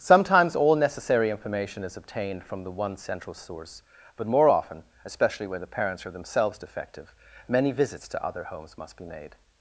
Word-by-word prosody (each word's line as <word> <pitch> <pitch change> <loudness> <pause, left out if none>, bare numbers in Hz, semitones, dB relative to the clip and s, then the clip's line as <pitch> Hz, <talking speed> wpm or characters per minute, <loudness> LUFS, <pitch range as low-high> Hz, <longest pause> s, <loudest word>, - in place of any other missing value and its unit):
Sometimes 180 -2 +7
all 150 +2 +6
necessary 145 -6 +2
information 105 -1 -6
is 95 0 -9
obtained 100 -5 -8
from 95 0 -10
the 95 - -10
one 100 +1 -5
central 100 - -9
source, 80 0 -14 0.3
but 115 - -6
more 140 +7 +6
often, 80 - +2 0.2
especially 105 - -1
when 95 -1 -7
the 90 - -10
parents 95 -1 -4
are 95 - -10
themselves 90 -2 -2
defective, - - -13 0.3
many 130 +3 +3
visits 135 -2 -2
to - - -7
other - - -6
homes 80 0 -14
must - - -15
be 90 - -17
made. 80 -2 -15
100 Hz, 180 wpm, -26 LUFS, 90-140 Hz, 0.3 s, Sometimes